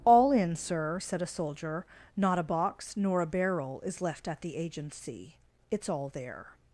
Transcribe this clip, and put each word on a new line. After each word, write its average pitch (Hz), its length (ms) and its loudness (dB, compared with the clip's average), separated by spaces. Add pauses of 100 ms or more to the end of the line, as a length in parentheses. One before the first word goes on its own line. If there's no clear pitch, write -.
"All 240 280 10
in, 180 240 4
sir," 160 440 -2
said 180 240 -4
a 175 40 -2
soldier. 156 600 -6 (300)
"Not 190 220 4
a 175 60 0
box 170 520 -2
nor 196 240 2
a 170 60 0
barrel 160 560 -2
is - 180 -6
left 170 280 -4
at 156 140 -8
the 165 140 -8
Agency. 147 840 -10 (320)
It's 214 200 -4
all 139 180 -4
there." 123 480 -12 (180)